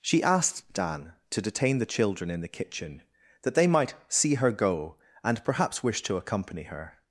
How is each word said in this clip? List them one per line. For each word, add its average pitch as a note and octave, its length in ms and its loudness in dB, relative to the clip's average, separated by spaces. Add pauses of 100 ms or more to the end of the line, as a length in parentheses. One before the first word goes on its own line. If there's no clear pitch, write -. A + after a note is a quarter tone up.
She - 220 2
asked - 500 0
Dan E2 400 -4 (160)
to - 120 -2
detain B2+ 360 2
the A#2 80 0
children G2 460 0
in E2+ 100 -4
the E2+ 60 -6
kitchen - 560 -10 (400)
that C3 120 -2
they E3+ 120 6
might D#3 260 2 (160)
see D3 260 2
her B2+ 160 4
go F2+ 440 0 (280)
and A#2 200 0
perhaps - 400 0
wish A#2 200 0
to F#2+ 140 -2
accompany F2+ 460 -4
her. D#2 340 -12 (120)